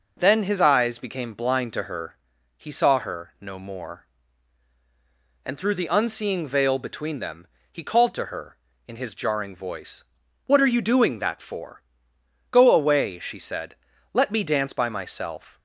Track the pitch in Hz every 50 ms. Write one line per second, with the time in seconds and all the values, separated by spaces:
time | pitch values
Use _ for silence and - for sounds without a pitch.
0 | _ _ _ - 175 190 220 220 202 180 208 175 180 151 139 127 120 123 117 -
1 | - 113 - 135 123 117 107 - 117 123 131 127 123 120 - 110 95 92 92 85
2 | 82 - _ _ _ _ _ _ _ _ _ _ - 151 139 - 175 143 135 127
3 | - 107 90 85 85 - _ _ 101 98 98 95 95 101 98 92 85 82 87 -
4 | _ _ _ _ _ _ _ _ _ _ _ _ _ _ _ _ _ _ _ _
5 | _ _ _ _ _ _ _ _ _ 131 139 - 185 202 196 165 180 - 170 202
6 | 226 233 226 - 214 208 190 180 160 131 135 139 139 135 131 131 - - - -
7 | 151 156 156 127 98 85 80 82 90 _ _ _ _ _ _ - 156 - - 233
8 | 240 240 - - 104 - 98 85 73 76 - _ _ _ _ _ _ - 117 113
9 | 127 113 - - - 113 107 107 101 98 95 87 95 90 85 80 78 - - -
10 | _ _ _ _ _ _ _ _ _ - 277 277 277 254 233 240 180 220 247 262
11 | 240 165 120 101 98 87 82 _ - - - 85 80 - - - _ _ _ _
12 | _ _ _ _ _ _ _ _ _ _ - 247 254 254 202 165 143 147 147 143
13 | 123 104 90 85 - - - 95 - - - 85 80 80 - _ _ _ _ _
14 | _ _ - 214 254 - 202 220 190 147 151 139 139 135 - - 123 117 110 101
15 | 92 - - - 98 85 80 78 - - - _